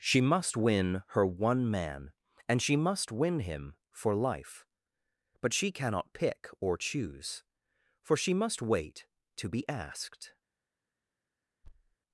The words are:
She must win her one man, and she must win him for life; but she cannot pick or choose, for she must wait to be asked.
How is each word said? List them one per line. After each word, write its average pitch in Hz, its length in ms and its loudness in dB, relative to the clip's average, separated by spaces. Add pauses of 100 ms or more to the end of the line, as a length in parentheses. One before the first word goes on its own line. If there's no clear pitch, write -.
She - 160 6
must 104 380 2
win 98 540 4
her 101 160 4
one 113 440 2
man, 73 440 -4 (340)
and 120 140 2
she 143 160 2
must 175 340 0
win 151 300 0
him 73 340 -6 (160)
for 107 240 0
life; 104 500 -4 (760)
but - 100 2
she 196 220 0
cannot 113 400 -2
pick - 340 -2 (140)
or 92 160 2
choose, 78 680 -6 (580)
for - 140 2
she 180 180 0
must 214 280 0
wait 101 480 -2 (260)
to - 140 -6
be 113 180 -2
asked. - 680 -8 (1800)